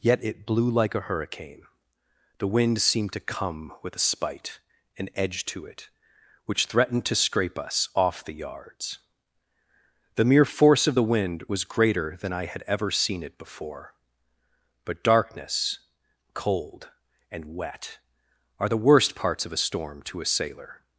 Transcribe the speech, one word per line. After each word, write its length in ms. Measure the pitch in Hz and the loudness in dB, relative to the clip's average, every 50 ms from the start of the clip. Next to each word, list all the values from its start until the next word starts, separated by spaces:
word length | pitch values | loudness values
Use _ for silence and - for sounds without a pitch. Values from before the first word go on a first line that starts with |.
Yet 220 | - 117 123 - 120 | 6 4 4 4 0
it 240 | 110 - - 98 | -6 -6 -6 -4
blew 220 | - 110 113 120 123 | 0 2 2 2 2
like 260 | 117 117 110 107 - | 2 2 2 2 0
a 60 | 104 | -4
hurricane. 600 | 90 - 95 82 76 - - - 82 73 69 - - _ _ _ _ _ _ _ _ _ _ _ _ _ _ _ | -4 -2 -4 -4 -4 -6 -10 -14 -14 -16 -16 -20 -20 _ _ _ _ _ _ _ _ _ _ _ _ _ _ _
The 80 | 101 | -4
wind 340 | 98 101 120 117 117 117 104 | 2 2 4 4 4 2 2
seemed 320 | - - - 113 104 98 - | 2 2 2 0 -2 -2 -6
to 60 | 98 | -8
come 520 | _ - - - 98 90 80 78 78 76 - - - | _ -6 -6 -4 -4 -4 -4 -6 -12 -14 -14 -12 -12
with 120 | 90 - | -10 -4
a 100 | - - | -2 -2
spite, 560 | - - - 80 76 71 - - - - - _ _ _ _ _ _ _ | -2 -2 -2 -4 -6 -6 -10 -12 -14 -16 -16 _ _ _ _ _ _ _
an 120 | - 95 - _ | -10 -10 -6 _
edge 300 | - 98 95 90 - - | -2 -2 -2 -2 -6 -8
to 200 | - - 92 78 | -8 -10 -10 -12
it, 240 | - - - - - _ _ _ _ _ _ _ _ _ _ _ | -14 -16 -18 -20 -20 _ _ _ _ _ _ _ _ _ _ _
which 200 | - 101 - - | -4 -2 -2 -2
threatened 380 | - - 117 127 - 120 120 - | 2 4 2 4 4 2 -2 0
to 100 | - 113 | 0 0
scrape 420 | - - - - 107 95 85 - | 0 0 0 2 0 0 0 -4
us 320 | 76 69 - - - - - _ | -8 -8 -4 -4 -4 -4 0 _
off 300 | 98 92 90 - - - | 2 2 2 0 -4 -12
the 100 | - 80 | -12 -10
yards. 640 | 76 76 69 69 69 - - _ _ - - - - _ _ _ _ _ _ _ _ _ _ _ _ _ _ _ _ _ _ _ _ _ _ _ | -10 -10 -10 -10 -14 -16 -20 _ _ -12 -12 -12 -14 _ _ _ _ _ _ _ _ _ _ _ _ _ _ _ _ _ _ _ _ _ _ _
The 80 | - 113 | 2 4
mere 220 | 123 135 147 143 | 6 8 6 6
force 420 | - - - 151 151 147 - - | 4 4 6 8 8 8 6 2
of 80 | 151 127 | 2 2
the 100 | 127 113 | 2 2
wind 400 | 110 117 110 98 90 87 82 - | 2 2 0 0 -2 -4 -8 -6
was 160 | - 101 92 - | -6 -4 -6 -6
greater 540 | _ - 117 113 110 101 90 80 78 85 - | _ 2 2 4 4 4 0 -2 -4 -8 -8
than 140 | - 95 90 | -6 -6 -4
I 120 | 87 92 | -4 -6
had 180 | - - 90 - | -8 -8 -12 -4
ever 240 | - 101 98 107 98 | -4 -2 -2 -2 -2
seen 320 | - - - - 98 87 80 | -2 -2 -2 -2 -4 -6 -6
it 140 | 71 _ | -10 _
before; 560 | _ 80 - - - 85 76 71 71 76 - _ _ _ _ _ _ _ _ _ _ _ _ _ _ _ _ _ _ _ | _ -18 -18 -12 -12 -10 -10 -10 -12 -16 -18 _ _ _ _ _ _ _ _ _ _ _ _ _ _ _ _ _ _ _
but 180 | - 85 _ | -8 -8 _
darkness, 760 | - 113 113 113 101 - - - 71 - - - - - - - _ _ _ _ _ _ _ _ _ _ _ | 4 6 6 6 4 0 -10 -14 -10 -6 -6 -4 -4 -4 -6 -10 _ _ _ _ _ _ _ _ _ _ _
cold, 560 | - - 104 98 87 73 - - - - - _ _ _ _ _ _ _ _ | -4 0 0 0 0 -2 -8 -14 -18 -20 -20 _ _ _ _ _ _ _ _
and 240 | - 85 78 76 80 | -12 -12 -10 -10 -8
wet 440 | 87 85 78 - - - - - _ _ _ _ _ _ _ _ _ _ _ _ _ | -8 -8 -8 -8 -12 -14 -16 -16 _ _ _ _ _ _ _ _ _ _ _ _ _
are 80 | 101 | -2
the 160 | 107 113 107 107 | 0 0 2 8
worst 320 | 131 147 110 - - - | 8 8 8 6 2 -2
parts 300 | - - 90 82 - - | -2 -2 -2 -2 -2 -6
of 80 | 82 82 | -6 -4
a 40 | |
storm 440 | - - - - 85 80 73 73 71 | -4 -4 -2 -4 -4 -6 -8 -10 -12
to 180 | - - - 90 | -14 -10 -10 -6
a 60 | 78 | -4
sailor. 560 | - - - 80 73 69 67 67 - - _ _ _ _ | -2 -2 -2 -4 -6 -8 -14 -16 -18 -18 _ _ _ _